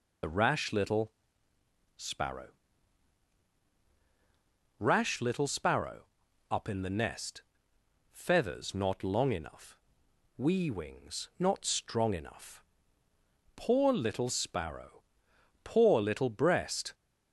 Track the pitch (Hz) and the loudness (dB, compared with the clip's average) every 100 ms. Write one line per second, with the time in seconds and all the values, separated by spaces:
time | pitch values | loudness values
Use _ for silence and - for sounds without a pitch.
0 | _ _ 82 85 117 151 - 104 98 107 | _ _ -4 2 2 2 -2 -2 0 0
1 | 110 _ _ _ _ _ _ _ _ _ | -2 _ _ _ _ _ _ _ _ _
2 | - - 69 65 64 _ _ _ _ _ | -12 -4 -4 -6 -14 _ _ _ _ _
3 | _ _ _ _ _ _ _ _ _ _ | _ _ _ _ _ _ _ _ _ _
4 | _ _ _ _ _ _ _ _ 110 185 | _ _ _ _ _ _ _ _ 2 4
5 | 233 - 120 117 143 - 185 139 71 55 | 2 -2 -2 0 -2 0 0 0 -2 -10
6 | - _ _ _ _ 107 - 98 92 98 | -20 _ _ _ _ -2 -2 -4 -2 0
7 | 110 - - - _ _ _ _ _ _ | -2 -4 -12 -12 _ _ _ _ _ _
8 | _ - - 175 117 60 - 98 98 98 | _ -10 2 2 2 -6 -6 0 0 0
9 | 98 101 139 92 65 - - - _ _ | 0 2 2 0 -6 -16 -20 -20 _ _
10 | _ _ _ - 135 190 170 95 71 65 | _ _ _ -2 0 2 0 -4 -8 -12
11 | 69 - - _ 180 - - - - 117 | -12 -12 -12 _ 0 0 -2 -4 -2 0
12 | 110 90 67 - - - _ _ _ _ | 0 0 -6 -16 -20 -20 _ _ _ _
13 | _ _ _ _ _ - - 254 277 233 | _ _ _ _ _ -10 0 4 4 2
14 | 113 - 123 - - 90 82 65 64 - | 0 0 -2 -2 -4 -4 -4 -8 -16 -20
15 | _ _ _ _ _ _ - 220 226 135 | _ _ _ _ _ _ -2 4 6 6
16 | 104 104 131 107 156 151 73 - - - | 4 0 -2 2 2 2 0 -8 -8 -14
17 | _ _ _ | _ _ _